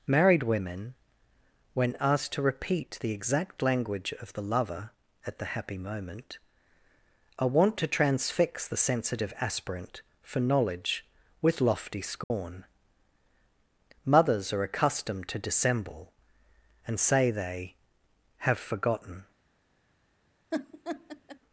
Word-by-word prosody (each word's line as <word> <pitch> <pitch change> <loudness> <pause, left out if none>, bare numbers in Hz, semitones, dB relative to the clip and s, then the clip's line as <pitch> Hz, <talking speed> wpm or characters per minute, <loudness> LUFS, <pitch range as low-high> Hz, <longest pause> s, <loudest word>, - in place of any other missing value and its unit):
Married 160 +3 +7
women, 105 +1 -3 0.8
when 125 -1 +1
asked 140 0 +2
to - - -2
repeat 140 +6 -1
the 115 -3 -2
exact 140 - -2
language 120 -7 0
of - - -13
the 105 - -6
lover 110 -1 -2 0.3
at - - -8
the - - -6
happy 100 - -6
moment, 95 -2 -9 1.0
are 130 - +2
wont 180 - +5
to 160 - 0
transfix 150 +3 +2
the - - -6
sensitive 115 -4 +1
aspirant 90 -1 -5 0.2
for - - -4
knowledge 125 -9 +1 0.4
with 160 -2 +3
lofty 110 -4 +1
scorn. 95 -4 -6 1.4
Mothers 135 -10 +5
are 100 -1 +1
accustomed 100 - -1
to 110 - -4
dissemble 110 -3 0 0.7
and 115 -1 -3
say 130 +3 +5
they 90 -4 -5 0.6
"have - - +2
forgotten." 95 -4 -3
115 Hz, 105 wpm, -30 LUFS, 100-135 Hz, 1.4 s, Married